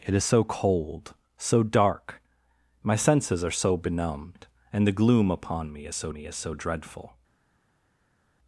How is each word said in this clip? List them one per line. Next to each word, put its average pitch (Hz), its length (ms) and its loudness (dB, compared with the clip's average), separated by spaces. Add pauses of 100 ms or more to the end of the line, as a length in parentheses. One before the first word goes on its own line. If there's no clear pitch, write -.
It 95 120 0
is 98 80 4
so 117 200 4
cold, 82 680 -2 (240)
so - 240 2
dark, 107 600 2 (580)
my 107 140 0
senses 107 480 2
are 85 80 -2
so 92 260 0
benumbed, 85 680 -6 (260)
and 104 140 2
the 98 100 0
gloom 110 320 4
upon 82 420 -6
me 73 140 -14
is 82 100 -10
so 78 200 -8
me 76 140 -14
is - 100 -14
so 80 200 -8
dreadful. - 640 -10 (1300)